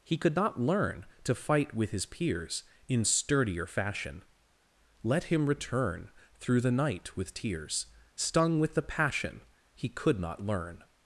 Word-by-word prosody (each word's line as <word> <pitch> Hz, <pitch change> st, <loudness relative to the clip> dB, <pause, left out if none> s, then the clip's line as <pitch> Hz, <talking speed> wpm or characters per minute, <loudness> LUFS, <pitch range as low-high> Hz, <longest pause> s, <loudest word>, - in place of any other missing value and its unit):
He 165 Hz, -, -1 dB
could 165 Hz, 0 st, +2 dB
not 175 Hz, -, +1 dB
learn 120 Hz, -, +1 dB, 0.2 s
To -, -, +2 dB
fight 150 Hz, -2 st, +1 dB
with 110 Hz, -2 st, -1 dB
his 95 Hz, -3 st, -1 dB
peers 110 Hz, -, -3 dB, 0.2 s
In 120 Hz, -4 st, +2 dB
sturdier 100 Hz, -8 st, +4 dB
fashion; 100 Hz, 0 st, -4 dB, 0.8 s
Let 130 Hz, +10 st, +2 dB
him 160 Hz, -4 st, +2 dB
return 130 Hz, -3 st, -1 dB, 0.2 s
Through 125 Hz, -1 st, +2 dB
the 130 Hz, +1 st, +3 dB
night 130 Hz, -, 0 dB
with 95 Hz, 0 st, -6 dB
tears, 75 Hz, -, -3 dB, 0.2 s
Stung 165 Hz, -1 st, +3 dB
with 155 Hz, 0 st, +2 dB
the 160 Hz, -, +3 dB
passion -, -, -1 dB, 0.3 s
He -, -, -5 dB
could -, -, +1 dB
not 85 Hz, +1 st, -6 dB
learn. 90 Hz, -5 st, -4 dB
120 Hz, 150 wpm, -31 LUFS, 95-150 Hz, 0.8 s, sturdier